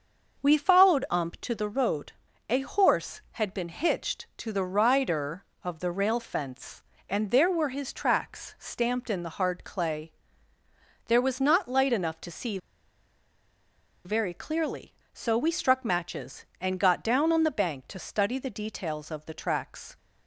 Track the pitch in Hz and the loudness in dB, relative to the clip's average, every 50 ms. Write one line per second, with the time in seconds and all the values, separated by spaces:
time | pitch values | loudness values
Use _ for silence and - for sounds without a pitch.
0 | _ _ _ _ _ _ _ _ - 285 294 294 - - 359 359 381 392 330 269 | _ _ _ _ _ _ _ _ 2 4 4 4 4 4 8 8 8 8 6 2
1 | - - 180 180 170 170 - - - - 233 185 214 208 208 262 262 208 98 87 | 0 -2 -2 -2 -2 -2 -6 -10 -6 -6 -4 -4 -4 -4 -2 0 0 0 0 -2
2 | 85 - - _ _ _ _ _ _ - - 269 269 - - - 392 320 202 165 | -6 -12 -20 _ _ _ _ _ _ -2 -2 -2 -2 -2 2 6 6 6 6 4
3 | - - - - _ - - - 220 190 - 196 175 170 165 - 302 349 220 - | -2 -8 -14 -16 _ -20 -4 -4 -4 -2 -2 -6 -6 -6 -6 -2 0 0 0 0
4 | - - - - - _ _ - - 226 202 196 185 180 185 208 214 240 262 277 | -2 -8 -8 -8 -12 _ _ -10 -8 -4 -2 -2 -2 0 2 2 4 4 4 2
5 | 269 196 165 151 143 143 160 190 _ _ _ _ - 180 165 156 180 175 175 190 | 2 0 0 -2 -2 -4 -6 -10 _ _ _ _ -8 -8 -6 -4 -4 -4 -2 0
6 | 196 214 226 240 - - - 165 143 131 127 - - - - - _ _ _ _ | 0 0 0 -2 -4 -4 -4 -4 -4 -4 -8 -12 -14 -18 -18 -20 _ _ _ _
7 | _ - 196 208 214 190 220 262 320 381 359 330 311 262 247 277 277 - - - | _ -4 -2 -2 0 2 4 4 4 4 2 0 -2 -2 -2 -6 -8 -8 -10 -2
8 | - 269 214 156 - - - - - - - _ - - - - 233 240 247 247 | 2 2 2 2 0 -6 -16 -16 -16 -18 -18 _ -16 -16 -4 -2 -2 0 0 -2
9 | 247 - 208 175 175 165 - - 190 180 180 175 - - - 196 175 165 156 151 | -2 -2 -4 -2 -4 -6 -2 -2 -2 -2 -2 -4 -10 -8 -4 -2 -2 -2 -2 -4
10 | 156 160 _ _ _ _ _ _ _ _ _ _ _ _ _ _ _ _ _ _ | -8 -14 _ _ _ _ _ _ _ _ _ _ _ _ _ _ _ _ _ _
11 | _ - 233 240 247 262 247 - 269 285 311 415 - - 254 269 269 277 240 202 | _ 2 2 4 4 2 0 2 4 4 4 2 2 0 0 2 2 2 2 0
12 | 180 165 160 _ - 175 - - - 240 202 185 _ _ _ _ _ _ _ _ | 0 -2 -4 _ -12 -12 -12 -6 -6 -4 -4 -6 _ _ _ _ _ _ _ _
13 | _ _ _ _ _ _ _ _ _ _ _ _ _ _ _ _ _ _ _ _ | _ _ _ _ _ _ _ _ _ _ _ _ _ _ _ _ _ _ _ _
14 | _ 180 208 226 214 180 175 - - - 311 330 320 269 165 131 - - _ _ | _ -4 -2 -2 -2 -2 -6 -8 -6 -4 -2 -2 0 -2 -4 -8 -10 -16 _ _
15 | _ _ _ - - 240 220 233 262 330 320 - - 269 262 262 - 220 180 175 | _ _ _ -6 -2 0 0 2 2 0 -2 0 2 2 2 2 2 -2 -2 -2
16 | - - - 156 123 160 - - - _ _ _ 180 185 185 180 202 185 175 143 | -2 -6 -8 -8 -8 -10 -14 -18 -20 _ _ _ -4 -2 0 4 4 4 4 4
17 | - 220 240 269 311 330 330 320 320 311 247 - 196 170 147 131 - - - 185 | 0 0 0 2 2 2 2 2 2 2 2 0 -2 -2 -2 -6 -10 -14 -14 -12
18 | - - - - 202 202 247 262 247 262 202 - 208 220 - - 196 165 151 151 | -12 -4 0 0 0 0 -2 -4 -6 -6 -6 -6 -8 -8 -6 -4 -4 -4 -4 -4
19 | 147 - 160 147 _ - 160 - - 180 156 139 135 _ - - - - - _ | -6 -8 -8 -8 _ -10 -12 -6 -2 -2 -2 -2 -2 _ -14 -18 -16 -18 -20 _
20 | _ _ _ _ _ | _ _ _ _ _